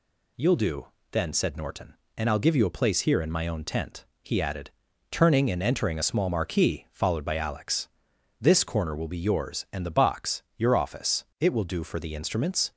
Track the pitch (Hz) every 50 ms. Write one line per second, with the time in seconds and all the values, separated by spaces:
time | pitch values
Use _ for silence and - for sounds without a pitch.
0 | _ _ _ _ _ _ _ - 131 175 185 120 107 90 73 69 64 - _ _
1 | _ _ - 113 92 78 76 - - 87 71 78 78 71 - - - - - _
2 | _ _ _ - 110 117 110 107 104 160 160 139 104 90 - - 131 110 90 -
3 | - 156 143 92 80 78 82 82 82 85 82 78 76 - - 117 80 - - -
4 | - _ _ _ _ - - 95 82 73 73 73 69 - _ _ _ _ _ _
5 | _ _ - - 165 170 151 135 139 120 90 87 90 113 131 - 123 90 80 80
6 | 78 - - 110 95 92 87 82 82 - - 202 185 113 76 - - _ _ -
7 | 107 95 85 78 73 80 78 80 80 76 71 - - - - - - _ _ _
8 | _ _ _ _ _ _ _ _ 107 143 185 - - - - 110 87 80 76 76
9 | 82 78 90 85 85 104 98 80 67 - - - - _ - 95 90 87 80 -
10 | 131 85 - - - - - - _ _ _ - 113 120 123 95 71 - - -
11 | - - - - - _ _ _ 160 180 - 117 98 90 95 85 80 - - 85
12 | 80 80 76 76 76 - - 107 135 180 185 - - - _